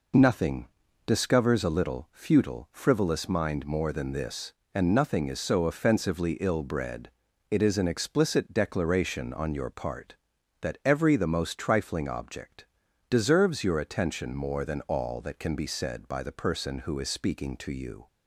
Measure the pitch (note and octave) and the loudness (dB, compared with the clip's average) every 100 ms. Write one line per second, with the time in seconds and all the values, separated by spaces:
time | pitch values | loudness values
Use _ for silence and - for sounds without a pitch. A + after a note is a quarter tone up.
0 | _ B2+ C3 - E2 C2 A#1+ _ _ _ | _ 6 6 6 -2 -2 -10 _ _ _
1 | - A2+ - B2+ A#2 A#2 G2 D#2+ C#2+ B1+ | -2 0 4 4 4 2 2 0 -2 -4
2 | - - - D3+ D2 A#1+ - - - A2 | -10 -20 4 4 4 -8 -14 -2 2 2
3 | F#2 D#2 - F2+ D#2 D2+ C#2+ D#2 D#2 D2 | 2 0 -2 -2 0 -4 -2 -2 -2 -2
4 | C2+ C#2 A#1+ - - _ _ G2+ F2 A2+ | -4 -4 -6 -8 -14 _ _ 0 4 4
5 | D3+ F#2+ C#2 C2+ - G2+ E2 - A#2 A2 | 2 -2 -2 -4 0 0 0 0 2 2
6 | - E2+ E2+ D#2+ F#2+ E2 C#2 D2 B1 A#1+ | 0 -2 -2 -2 -2 -2 -2 -4 -4 -8
7 | A1+ _ _ _ _ G#2 G#2+ G2+ F2+ E2 | -14 _ _ _ _ 2 2 2 0 -2
8 | - D3 D#3 C#3+ - A2 G2+ G2 E2 F#2 | -2 0 2 0 0 -2 0 0 2 2
9 | E2+ - B1 - D#2 D2 B1 - E2 B1 | 0 -4 -8 -4 -4 -2 -6 -6 -8 -8
10 | - - _ _ _ _ E2+ - C3 D3 | -14 -20 _ _ _ _ -8 -2 2 4
11 | D#3+ C#3 E2 E2 E2 - - A2 - E2+ | 4 4 4 2 -2 -4 2 2 2 -4
12 | C#2 A#1+ A#1+ - - - _ _ _ _ | -4 -6 -10 -14 -14 -20 _ _ _ _
13 | _ B2 G#2 E3+ G3+ C#3+ G2+ D#2+ D2 - | _ 2 4 4 4 2 0 0 -2 -2
14 | E2+ - B1 C2+ C#2 C#2 D2 D2 - D2 | -2 -2 -6 -6 -4 -4 -4 -6 -2 -4
15 | A#1+ A#1+ B1+ C#2+ E2+ D2+ D2 - C#2 A#1 | -2 -6 -10 -6 -4 -4 -4 -6 -6 -8
16 | A1 C2 C2+ - G2 D#2+ - C2+ D#2 C#2 | -8 -8 -8 -4 -4 -2 -6 -6 -6 -6
17 | C2+ - G2+ D2+ C#2 C2 - C2+ B1+ G#1 | -6 -4 -4 -4 -8 -8 -8 -8 -10 -12
18 | A1 _ | -20 _